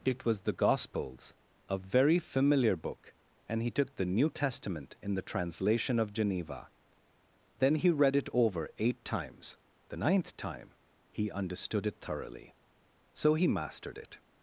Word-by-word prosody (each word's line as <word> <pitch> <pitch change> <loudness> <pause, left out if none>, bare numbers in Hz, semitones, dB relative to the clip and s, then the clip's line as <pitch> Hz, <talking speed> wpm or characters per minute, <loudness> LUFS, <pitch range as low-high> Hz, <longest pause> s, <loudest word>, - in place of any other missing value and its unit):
It 130 0 -1
was 110 -4 +1
the - - -1
Gospels, 65 -1 0 0.3
a 95 - 0
very 130 - +4
familiar 140 - +3
book; 80 - -9 0.3
and 115 +1 -1
he 120 - 0
took 135 +2 -1
the 95 - -1
New 115 - +2
Testament, 100 - -3
in 100 - -3
the 95 - -1
translation 105 - 0
of 110 -2 0
Geneva; 100 -6 -3 0.9
then 135 +3 +5
he 175 +3 +4
read 140 -3 +4
it 140 - +2
over 110 -10 +2
eight 120 +3 0
times; - - -4 0.3
the - - -8
ninth 185 +3 +1
time - - -7 0.4
he 105 -1 -2
understood 90 -2 -2
it - - -2
thoroughly; - - -8 0.6
so 150 0 +4
he 175 +2 +3
mastered - - -2
it. - - -12
115 Hz, 155 wpm, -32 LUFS, 95-140 Hz, 0.9 s, then